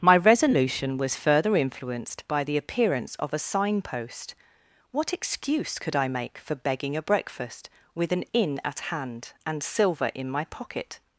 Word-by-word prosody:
My 180 0 +11
resolution 175 - +5
was 135 -1 0
further 155 +8 +4
influenced 125 -5 -2
by 145 -1 +1
the 145 +1 0
appearance 185 - 0
of - - -3
a - - -2
signpost. 195 - -2 0.6
What 305 +6 -1
excuse 305 -3 -1
could 160 - -5
I 135 -2 +3
make 125 -2 -5
for 155 - -5
begging 140 +2 -2
a 155 - -2
breakfast 145 - -2 0.3
with 170 +1 0
an 180 - 0
inn 175 -13 +1
at 150 -2 -3
hand 130 -9 -6
and 155 -2 -3
silver 185 -1 +2
in 130 0 -6
my 145 +4 -2
pocket? 480 - -9
150 Hz, 160 wpm, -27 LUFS, 135-200 Hz, 0.6 s, My